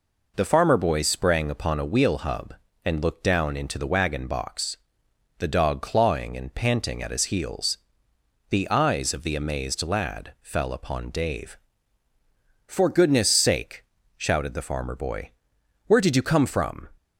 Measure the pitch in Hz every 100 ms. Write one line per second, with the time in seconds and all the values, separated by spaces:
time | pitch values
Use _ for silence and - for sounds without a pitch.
0 | _ _ _ - 98 156 170 117 87 78
1 | 76 - 90 82 76 71 80 73 73 113
2 | 131 71 76 60 - - _ _ - 78
3 | 82 - 98 87 76 71 69 - 69 92
4 | 92 71 64 65 50 - - - _ _
5 | _ _ _ _ 87 90 76 71 - 113
6 | 113 69 58 62 67 - 120 120 - 60
7 | 64 62 - 95 65 52 - - _ _
8 | _ _ _ _ _ 101 92 120 151 82
9 | 67 76 80 73 73 71 65 - 78 104
10 | 78 52 - _ - - 65 64 - 65
11 | 60 80 82 65 - - _ _ _ _
12 | _ _ _ _ _ _ _ - 180 -
13 | 170 135 101 - - 71 - - _ _
14 | _ _ - 80 69 64 - 65 62 62
15 | 67 53 - _ _ _ _ _ _ 226
16 | 190 135 - 160 127 101 65 50 - -
17 | _